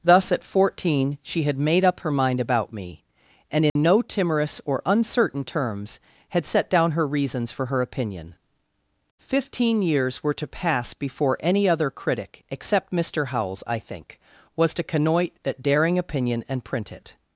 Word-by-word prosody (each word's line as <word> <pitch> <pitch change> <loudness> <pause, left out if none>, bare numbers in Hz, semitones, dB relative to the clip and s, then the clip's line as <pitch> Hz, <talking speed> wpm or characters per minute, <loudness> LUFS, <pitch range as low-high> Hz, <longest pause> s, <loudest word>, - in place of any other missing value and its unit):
Thus 180 +2 +7
at - - +1
fourteen 150 -8 +1
she 160 +4 -3
had 145 -2 -1
made 165 +6 +4
up 180 0 +3
her 155 - -3
mind 130 -2 +2
about 120 -3 0
me, 90 -6 -11 0.5
and 155 +1 +2
in 150 -1 +3
no 185 +7 +6
timorous 160 -10 -1
or 135 -3 -1
uncertain 215 - +2
terms 115 -7 -5 0.3
had - - 0
set - - 0
down 170 -3 +4
her 160 -1 +1
reasons 135 -4 -2
for 130 - -4
her 130 -1 0
opinion. 95 -10 -6 0.8
Fifteen 240 -4 0
years 130 -7 0
were 150 -1 +1
to 150 - -7
pass 150 -9 -2
before 140 -1 -1
any 190 +3 +3
other 160 -4 +2
critic - - -5
except - - -1
Mister 170 -4 -1
Howells, 110 -7 -4
I 115 - -1
think - - -14 0.4
was 165 -1 +3
to 170 - -2
connoit 160 +2 +1
that 135 -1 -4
daring 155 +6 +3
opinion 125 -9 -2
and 130 -2 -4
print 120 -6 -6
it. - - -15
145 Hz, 170 wpm, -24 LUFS, 130-170 Hz, 0.8 s, Thus